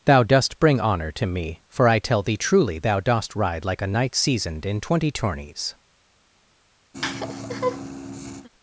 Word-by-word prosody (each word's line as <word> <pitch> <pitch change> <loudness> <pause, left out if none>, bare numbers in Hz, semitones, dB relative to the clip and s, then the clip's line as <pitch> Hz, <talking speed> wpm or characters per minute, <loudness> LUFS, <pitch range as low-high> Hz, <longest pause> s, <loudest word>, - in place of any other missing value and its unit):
Thou 135 -3 +8
dost 135 +3 +3
bring 150 -6 +5
honor 95 -8 -1
to 100 +8 -3
me, 85 -3 -6
for 120 -2 +4
I 115 -1 +5
tell 100 +2 0
thee 110 -1 -1
truly 145 - +2
thou 100 +1 0
dost 115 0 0
ride 95 -6 -2
like 95 +1 -4
a - - -1
knight 120 +6 -1
seasoned 90 - 0
in 105 +2 -3
twenty 165 +3 0
tourneys." 75 - -5
105 Hz, 145 wpm, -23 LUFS, 90-125 Hz, -, Thou